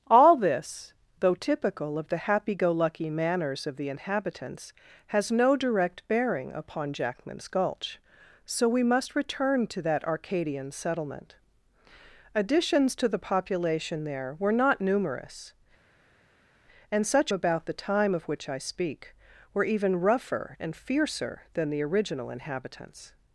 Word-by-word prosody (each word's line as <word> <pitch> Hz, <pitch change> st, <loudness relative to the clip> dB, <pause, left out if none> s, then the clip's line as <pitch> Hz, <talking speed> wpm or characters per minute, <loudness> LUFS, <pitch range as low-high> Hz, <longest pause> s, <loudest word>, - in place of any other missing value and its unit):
All 280 Hz, +9 st, +11 dB
this, -, -, -2 dB, 0.3 s
though 185 Hz, -1 st, +4 dB
typical 185 Hz, -, -2 dB
of 160 Hz, -1 st, -6 dB
the 175 Hz, -, -1 dB
happy 205 Hz, +4 st, +1 dB
go 180 Hz, -2 st, +2 dB
lucky 165 Hz, -1 st, 0 dB
manners 160 Hz, -3 st, -1 dB
of 150 Hz, -3 st, -6 dB
the 140 Hz, -1 st, -5 dB
inhabitants, 195 Hz, +6 st, -6 dB, 0.4 s
has 210 Hz, 0 st, +1 dB
no 250 Hz, +4 st, +6 dB
direct 205 Hz, -10 st, 0 dB
bearing 220 Hz, -, 0 dB
upon 155 Hz, -1 st, -7 dB
Jackman's -, -, -6 dB
Gulch, -, -, -2 dB, 0.5 s
so 240 Hz, -, +2 dB
we 250 Hz, +2 st, +3 dB
must 245 Hz, +4 st, +2 dB
return 270 Hz, -4 st, +1 dB
to 185 Hz, -, -7 dB
that 155 Hz, -3 st, 0 dB
Arcadian 160 Hz, -4 st, -3 dB
settlement. 160 Hz, -2 st, -6 dB, 1.0 s
Additions 285 Hz, -, +3 dB
to 245 Hz, -, +2 dB
the 215 Hz, -2 st, -1 dB
population 175 Hz, -5 st, -1 dB
there 135 Hz, -2 st, -6 dB
were 200 Hz, +1 st, +1 dB
not 260 Hz, +2 st, +4 dB
numerous, 195 Hz, -1 st, -2 dB, 1.4 s
and 210 Hz, 0 st, +1 dB
such 275 Hz, 0 st, +4 dB
about 175 Hz, -4 st, 0 dB
the 165 Hz, -, -3 dB
time 205 Hz, +1 st, +1 dB
of 170 Hz, -1 st, -3 dB
which 150 Hz, -1 st, -6 dB
I 135 Hz, -1 st, -4 dB
speak 160 Hz, -2 st, -6 dB, 0.4 s
were 200 Hz, 0 st, +2 dB
even 200 Hz, -4 st, +1 dB
rougher 260 Hz, +6 st, 0 dB
and 165 Hz, -1 st, -6 dB
fiercer 290 Hz, +1 st, -2 dB
than 160 Hz, -3 st, -1 dB
the 150 Hz, 0 st, -2 dB
original 160 Hz, -, -1 dB
inhabitants. 130 Hz, 0 st, -11 dB
185 Hz, 140 wpm, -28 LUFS, 160-230 Hz, 1.4 s, All